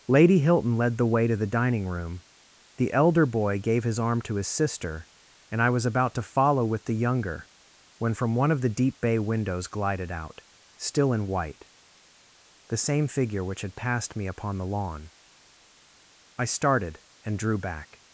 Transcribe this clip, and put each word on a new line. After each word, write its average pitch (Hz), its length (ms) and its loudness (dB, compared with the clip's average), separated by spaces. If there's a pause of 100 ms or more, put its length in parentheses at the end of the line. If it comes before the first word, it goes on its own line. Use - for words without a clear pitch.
Lady 170 320 8
Hilton 139 380 4
led 117 200 2
the 120 80 4
way 117 220 4
to 113 100 2
the 107 80 0
dining 117 420 0
room; 87 360 -6 (540)
the 127 140 0
elder 160 360 4
boy 104 320 0
gave 113 240 0
his 113 160 -2
arm 117 240 0
to 107 140 -4
his 98 100 -2
sister, 82 600 -4 (440)
and 113 100 -2
I 120 80 4
was 123 160 0
about 123 300 0
to 120 80 -4
follow 135 420 2
with 110 200 -2
the 117 100 -2
younger, 110 560 -2 (480)
when 113 160 0
from 113 200 -2
one 135 160 2
of 147 120 0
the 123 80 0
deep 127 320 0
bay 113 160 2
windows 104 500 -2
glided 98 420 -4
out, 82 300 -10 (380)
still 143 340 0
in 107 140 0
white, 90 420 -6 (1000)
the 113 80 -4
same 147 300 0
figure 107 380 -2
which 92 160 -6
had 98 160 -10
passed 123 400 -4
me 104 100 -4
upon 98 300 -6
the 92 100 -4
lawn. 90 440 -6 (1300)
I 123 80 -2
started, 113 540 -2 (220)
and 107 160 -4
drew 107 200 0
back. 85 420 -10 (140)